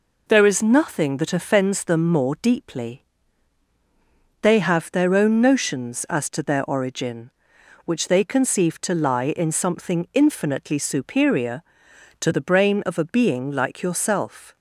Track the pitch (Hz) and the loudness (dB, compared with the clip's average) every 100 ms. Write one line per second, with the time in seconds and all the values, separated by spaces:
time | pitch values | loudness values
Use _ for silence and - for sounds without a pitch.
0 | _ _ _ 214 208 190 220 262 330 - | _ _ _ 4 4 4 2 2 2 -2
1 | 147 139 160 180 - 208 190 196 - 165 | -2 -2 -2 -4 2 2 2 -2 -2 0
2 | 170 165 127 151 233 247 - 131 117 123 | 2 2 0 -2 -2 -2 -4 -10 -10 -12
3 | _ _ _ _ _ _ _ _ _ _ | _ _ _ _ _ _ _ _ _ _
4 | _ _ _ _ 214 220 175 165 - 185 | _ _ _ _ 2 2 2 0 0 -2
5 | 180 190 214 220 233 180 - 135 120 120 | 2 2 2 4 4 2 0 -6 -8 -10
6 | - 165 - - 147 143 - 139 131 - | -4 -4 -2 -6 -2 -2 0 -4 -4 -6
7 | 127 117 117 _ _ _ _ - - 170 | -8 -8 -16 _ _ _ _ -14 -6 -4
8 | - 185 208 269 254 - 165 - - 175 | 2 2 2 0 2 2 0 0 -4 0
9 | 147 123 135 - 160 156 185 170 - 170 | 0 0 -2 -2 -2 -2 -4 -4 -4 -4
10 | 175 254 294 - 151 139 - 147 - 139 | 0 2 2 2 -4 -4 -4 -4 -2 -6
11 | - 262 285 175 120 123 _ _ _ - | -4 0 0 0 -2 -8 _ _ _ -20
12 | - _ 160 165 143 180 202 202 - 170 | -20 _ -2 -2 2 2 4 0 -2 -4
13 | 156 240 233 127 135 139 131 - 185 170 | -2 0 0 0 -4 -4 -4 -4 -6 -4
14 | - 196 110 - - _ | -2 -2 -4 -10 -20 _